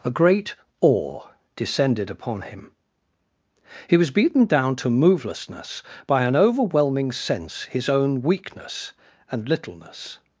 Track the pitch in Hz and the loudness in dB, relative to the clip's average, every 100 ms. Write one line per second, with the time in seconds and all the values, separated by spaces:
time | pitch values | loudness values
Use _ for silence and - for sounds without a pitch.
0 | 135 127 170 202 202 - _ _ 165 107 | -4 2 4 4 -2 -16 _ _ 4 4
1 | 71 71 - _ _ - 113 - 139 110 | -2 -10 -16 _ _ -8 -4 0 0 0
2 | 98 95 - 104 104 98 - _ _ _ | -4 -8 -8 -8 -10 -14 -18 _ _ _
3 | _ _ _ _ _ _ _ - - 170 | _ _ _ _ _ _ _ -20 2 2
4 | 160 160 302 269 233 143 131 131 127 120 | 4 2 2 2 4 4 2 0 0 4
5 | 170 180 110 82 - 87 - - - - | 4 4 -2 -10 -12 -14 -12 -16 -16 -20
6 | - 135 123 139 214 247 233 151 143 135 | 0 2 4 4 4 2 0 2 2 0
7 | 135 123 - 113 82 - - 131 123 139 | -2 -4 -4 -4 -6 -12 -6 -4 0 0
8 | 139 135 135 190 - - - - - _ | 2 0 0 -2 -4 -16 -14 -14 -14 _
9 | _ _ _ 120 110 160 - 87 80 - | _ _ _ -8 -2 -4 -4 -16 -18 -18
10 | - - _ _ | -18 -18 _ _